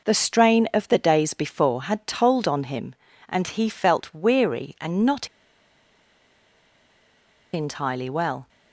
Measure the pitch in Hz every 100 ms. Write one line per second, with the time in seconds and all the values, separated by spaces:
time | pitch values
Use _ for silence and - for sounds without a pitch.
0 | - 214 - - 226 226 226 214 - -
1 | 165 156 151 - 151 - 147 123 143 214
2 | - - 240 262 175 143 131 131 123 -
3 | _ _ - 185 180 - 220 - 185 160
4 | - 156 196 262 208 117 139 - 160 180
5 | 240 285 - _ _ _ _ _ _ _
6 | _ _ _ _ _ _ _ _ _ _
7 | _ _ _ _ _ 170 147 - 139 127
8 | 127 147 170 131 127 _ _